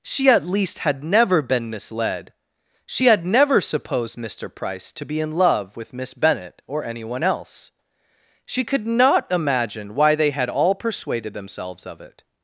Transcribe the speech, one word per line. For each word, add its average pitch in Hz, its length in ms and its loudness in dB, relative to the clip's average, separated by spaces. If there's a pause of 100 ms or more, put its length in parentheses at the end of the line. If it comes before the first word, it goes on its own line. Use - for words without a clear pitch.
She - 280 2
at 214 140 6
least 185 360 -2
had 135 240 -2
never 185 380 4
been 120 280 -2
misled; 107 640 -4 (540)
she - 180 0
had 208 180 6
never 240 380 4
supposed 127 560 -4
Mister 113 320 -8
Price 95 440 -8
to - 120 -8
be 151 140 -4
in 156 140 -4
love 139 440 2
with 113 160 -10
Miss 127 220 -8
Bennet 117 500 0
or 147 180 -6
anyone 117 380 -6
else. 151 500 -4 (720)
She - 200 -2
could 220 240 -2
not 254 440 2
imagine 120 600 -2
why 151 220 4
they 147 160 2
had 131 180 -2
all 151 240 0
persuaded 120 600 -2
themselves 98 500 -8
of 85 160 -12
it. - 240 -18 (200)